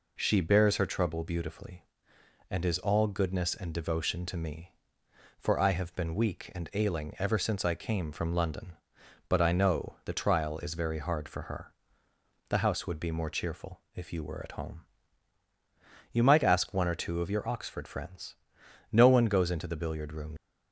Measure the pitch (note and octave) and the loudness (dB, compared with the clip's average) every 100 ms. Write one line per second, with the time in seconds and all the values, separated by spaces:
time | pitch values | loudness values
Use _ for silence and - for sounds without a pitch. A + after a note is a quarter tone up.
0 | _ - - G#2 E2+ G#2 G#2+ - F#2+ - | _ -8 0 0 4 6 6 2 -2 0
1 | F2 E2 E2 E2+ E2 - - F2+ _ _ | 0 -2 -2 -4 -4 -8 -14 -14 _ _
2 | _ _ _ _ _ F#2+ F2 F2+ G2+ G#2 | _ _ _ _ _ -2 0 0 2 2
3 | G#2+ G2 F#2 F#2 F2 - F2 E2 D#2+ E2 | 2 0 0 0 -2 -4 -4 -4 -2 -2
4 | - F2 F2 F2 D#2+ D#2 F2 _ _ _ | -2 -4 -4 -4 -4 -6 -14 _ _ _
5 | _ _ - _ - D#2 G2 F2 F2+ - | _ _ -20 _ 0 2 2 2 -2 -4
6 | E2 E2+ A2+ E2+ - F#2 E2 G2+ G#2 E2 | -2 0 -2 -2 -10 -8 -4 -2 0 0
7 | D2+ - F#2+ G#2+ - G2+ F2+ E2 - G#2 | -4 -4 -2 0 0 -2 -2 -2 -2 -2
8 | D#2+ - E2 F2 E2 D#2 F2+ - _ _ | -2 -2 0 0 0 -4 -10 -16 _ _
9 | - - _ F2+ E2+ F2+ G2 D#2 - - | -20 -20 _ 2 4 4 4 2 -4 -10
10 | - - G#2 E2+ D2+ D#2 D#2 E2 E2 D#2+ | -8 -4 0 2 0 -4 -6 -4 -4 -2
11 | D2+ D#2+ D2 - D#2+ D#2 - _ _ _ | -4 -4 -4 -10 -8 -10 -10 _ _ _
12 | _ _ _ _ _ G#2 G#2+ F2 - D#2+ | _ _ _ _ _ 0 0 0 -4 -4
13 | E2 D#2+ D#2+ - E2+ D#2+ E2+ F2 _ - | -2 -2 -4 -4 -6 -6 -10 -14 _ -12
14 | F2 E2 D2+ E2 E2 - D2 D#2 - _ | -6 -6 -6 -6 -8 -8 -8 -10 -16 _
15 | _ _ _ _ _ _ _ _ - - | _ _ _ _ _ _ _ _ -20 -20
16 | _ A#2 B2 D3+ A2 F2+ - F#2+ F2 E2+ | _ 2 6 6 6 2 2 0 0 0
17 | - E2+ E2+ G#2 A#2 A#2+ - - D2 D2 | -2 -2 -2 -2 -4 -6 -8 -10 -8 -8
18 | D2 F#2 - - _ _ - - _ G#2+ | -8 -12 -16 -16 _ _ -20 -20 _ 8
19 | B2+ B2+ A2+ F#2+ F2 E2+ D#2+ D#2+ E2 D#2+ | 8 8 6 4 2 0 -4 -4 -4 -4
20 | D2+ D#2 D2+ D#2+ _ _ _ | -6 -8 -8 -10 _ _ _